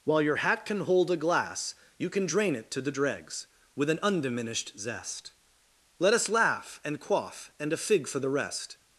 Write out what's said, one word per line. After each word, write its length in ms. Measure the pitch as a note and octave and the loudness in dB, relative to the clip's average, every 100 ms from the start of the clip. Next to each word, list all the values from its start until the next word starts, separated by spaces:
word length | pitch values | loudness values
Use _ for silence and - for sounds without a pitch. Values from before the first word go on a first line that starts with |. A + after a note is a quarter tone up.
While 180 | C#3 D#3 | 2 2
your 160 | D3+ C3+ | 2 2
hat 280 | F3+ A3 | 2 0
can 160 | - G#3 | 0 -4
hold 300 | D#3+ F#3 E3+ | 2 4 4
a 60 | F3 | 2
glass, 580 | D#3 E3 E3 F#3 - - - _ | 2 2 0 -6 -8 -10 -20 _
You 120 | F3+ | -4
can 160 | G3+ | -2
drain 300 | F#3 F3 G#3 | 0 2 2
it 160 | B2 - | -2 -4
to 100 | C#3 | -4
the 100 | C3 | -4
dregs, 560 | C3+ C#3 G2 D#2 - - _ _ | 0 -2 -2 -8 -12 -12 _ _
With 140 | - D3 | -2 0
an 100 | D#3+ | 2
undiminished 800 | G3+ F#3 C3 A#2+ A#2 A2+ - A2 | 2 0 0 -2 -4 -6 -8 -10
zest. 540 | G#2+ G2+ - - - _ _ _ _ _ _ _ | -8 -8 -10 -12 -14 _ _ _ _ _ _ _
Let 140 | F#3 | 4
us 160 | A3+ - | 4 2
laugh, 500 | A3+ F#3+ A2 - - | 4 4 2 -6 -10
And 160 | D3+ D3 | -6 -6
quaff, 520 | - F#3 F#2+ - - _ | 0 0 0 -12 -18 _
And 140 | D3+ | -4
a 40 | D#3 | -2
fig 300 | - G3+ B2 | 2 2 2
for 120 | C#3 | -2
the 100 | C3+ | 0
rest! 480 | C#3 G2 - - - _ | 0 -2 -6 -10 -16 _